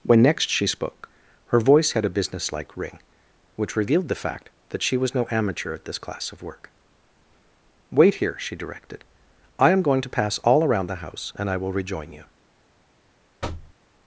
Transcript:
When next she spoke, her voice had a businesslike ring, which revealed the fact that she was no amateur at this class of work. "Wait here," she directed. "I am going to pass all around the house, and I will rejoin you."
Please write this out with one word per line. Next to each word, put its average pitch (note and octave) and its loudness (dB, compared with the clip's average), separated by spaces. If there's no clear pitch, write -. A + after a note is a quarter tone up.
When A#2 8
next C#3+ 4
she - 0
spoke, - -6
her A#2+ 4
voice C#3+ 6
had G#2 -2
a G2 0
businesslike F2+ -6
ring, E2+ -8
which G#2+ -4
revealed C3+ 0
the G#2+ -2
fact - -8
that - -6
she - 0
was B2+ -2
no B2 0
amateur G2+ -2
at D#2 -12
this - -8
class - -10
of - -18
work. - -14
"Wait E3 6
here," E2+ -4
she - -8
directed. - -12
"I C3+ 8
am F#3+ 4
going C3+ 2
to - -6
pass G#2+ -2
all C3+ 4
around G#2+ 0
the F2 -8
house, - -12
and G2+ -4
I F#2 -2
will F#2+ -4
rejoin F#2 -6
you." D#2 -18